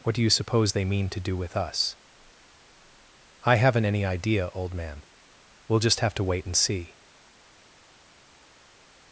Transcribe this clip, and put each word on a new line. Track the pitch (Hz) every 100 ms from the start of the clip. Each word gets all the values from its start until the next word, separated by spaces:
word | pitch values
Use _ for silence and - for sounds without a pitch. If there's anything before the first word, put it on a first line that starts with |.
What | -
do | 110
you | 110
suppose | - 107 117 107
they | 104
mean | 95 98 95
to | -
do | 92 92
with | 87
us?" | 101 82 - - - - - - - - - - - - - - - - -
"I | 120 117
haven't | 127 117
any | 107 104
idea, | 98 92 101 107 90
old | 92 90
man. | 90 80 71 - - - - - - -
We'll | 110
just | 113 -
have | 113
to | -
wait | 95 92
and | 90
see. | 90 - 98 85 - - - - - - - - - - - - - - - - - - - - - -